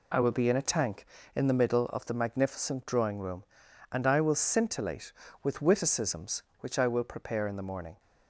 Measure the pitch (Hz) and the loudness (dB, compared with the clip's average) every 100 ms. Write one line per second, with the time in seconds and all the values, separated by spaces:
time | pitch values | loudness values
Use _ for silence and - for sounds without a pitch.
0 | _ 131 120 120 120 123 - 170 127 101 | _ 2 2 2 2 2 0 0 -2 -4
1 | - - - - 135 127 120 120 120 113 | -16 -20 -8 0 2 4 4 4 2 -4
2 | - 120 117 - 135 - - 135 - 123 | -4 -2 -2 2 0 0 -6 -6 0 0
3 | 110 101 95 90 - - - - - 127 | 2 -2 -4 -6 -12 -20 -20 -20 -8 -2
4 | 131 143 156 147 - 233 226 - 98 80 | 2 4 2 0 0 0 0 -2 -4 -6
5 | - - - - 139 - 143 - 131 - | -12 -20 -20 -6 -6 0 2 4 2 0
6 | 104 82 98 - _ _ 120 - 127 120 | -2 -6 -8 -10 _ _ -6 0 2 0
7 | 117 110 - 113 104 98 95 95 82 80 | -2 -10 -4 -2 -2 -4 -6 -8 -10 -16
8 | _ _ | _ _